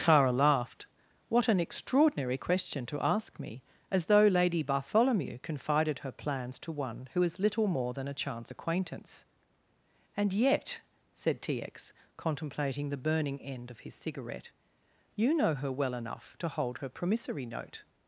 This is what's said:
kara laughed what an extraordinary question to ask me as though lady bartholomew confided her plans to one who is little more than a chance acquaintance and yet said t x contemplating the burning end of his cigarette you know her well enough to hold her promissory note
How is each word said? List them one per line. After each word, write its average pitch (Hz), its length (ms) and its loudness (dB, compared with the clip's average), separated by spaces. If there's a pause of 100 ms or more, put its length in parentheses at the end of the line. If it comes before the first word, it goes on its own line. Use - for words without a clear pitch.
kara 143 300 6
laughed 131 560 2 (420)
what 233 180 2
an 196 120 4
extraordinary 170 760 2
question 151 520 -2
to 147 140 -4
ask 180 380 0
me 131 220 -8 (300)
as 185 160 0
though 208 180 8
lady 180 380 4
bartholomew 143 760 2
confided 151 640 0
her 135 120 -6
plans 131 460 -4
to - 140 -8
one 127 420 -6
who 180 80 2
is 175 160 0
little 214 300 0
more 127 260 0
than 131 140 -4
a 143 60 -6
chance 117 380 -6
acquaintance - 760 -4 (920)
and 208 160 2
yet 233 500 0 (320)
said 147 280 -2
t 127 180 -2
x - 320 -14 (240)
contemplating 143 720 -4
the 135 120 -6
burning 151 380 0
end 123 320 -10
of - 80 -16
his - 160 -12
cigarette 127 560 -8 (640)
you 254 180 2
know 190 220 2
her 135 160 -2
well 131 220 0
enough - 440 -8
to 165 100 -2
hold 123 300 -2
her 135 100 -6
promissory 180 580 -4
note - 360 -10 (240)